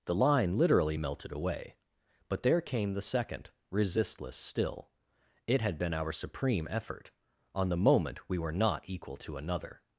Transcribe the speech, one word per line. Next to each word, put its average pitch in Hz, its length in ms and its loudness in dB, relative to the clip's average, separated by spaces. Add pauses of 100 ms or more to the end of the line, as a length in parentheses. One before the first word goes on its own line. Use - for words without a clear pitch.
The 87 100 0
line 107 420 4
literally 98 400 4
melted 76 360 -4
away; 76 440 -4 (520)
but 98 160 -4
there 165 180 4
came 101 320 -2
the 98 80 -2
second, - 480 -4 (200)
resistless 95 640 0
still. - 540 -4 (560)
It 127 160 2
had 95 160 -2
been 82 160 -2
our 80 180 -2
supreme 87 580 -2
effort; - 420 -6 (420)
on 95 160 2
the 87 80 2
moment 92 500 2
we 92 100 0
were 80 140 -2
not 92 360 0
equal 82 300 -8
to 76 180 -10
another. 80 460 -6 (160)